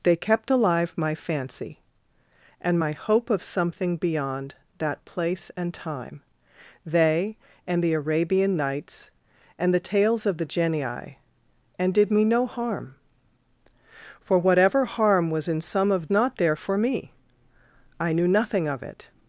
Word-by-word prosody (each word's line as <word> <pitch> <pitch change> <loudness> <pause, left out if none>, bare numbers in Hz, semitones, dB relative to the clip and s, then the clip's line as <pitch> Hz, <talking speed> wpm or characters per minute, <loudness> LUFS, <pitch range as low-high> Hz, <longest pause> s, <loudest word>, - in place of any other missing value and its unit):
They 175 -1 +5
kept 220 +7 0
alive 175 -10 +3
my 155 -2 -1
fancy, 150 -4 -6 0.8
and 175 0 +1
my 155 -2 0
hope 220 +9 0
of 200 -5 +1
something 175 0 -2
beyond 140 -5 -3 0.2
that 150 -2 -4
place 175 0 -4
and 175 -1 -4
time, 145 -3 -9 0.7
they, 165 +5 +2 0.3
and 175 -1 0
the 165 -1 +2
Arabian 165 +5 +1
Nights, 140 -2 -4 0.5
and 180 +1 +2
the 180 - +3
Tales 215 +4 +1
of 195 -5 0
the 165 - -2
Genii, 150 -7 -3 0.6
and 185 +1 +1
did 210 +1 +4
me 210 0 +5
no 235 +3 +3
harm; 230 - -5 1.3
for 185 - +3
whatever 185 +8 +5
harm 205 -8 +2
was 160 0 -2
in 160 -1 -1
some 195 +4 0
of 180 -5 0
not 225 +6 +2
there 165 -4 +2
for 195 +5 -3
me; 235 +6 -1 0.9
I 170 -1 0
knew 170 +2 +2
nothing 200 -2 +2
of 140 -3 -4
it. - - -13
175 Hz, 145 wpm, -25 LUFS, 160-200 Hz, 1.3 s, They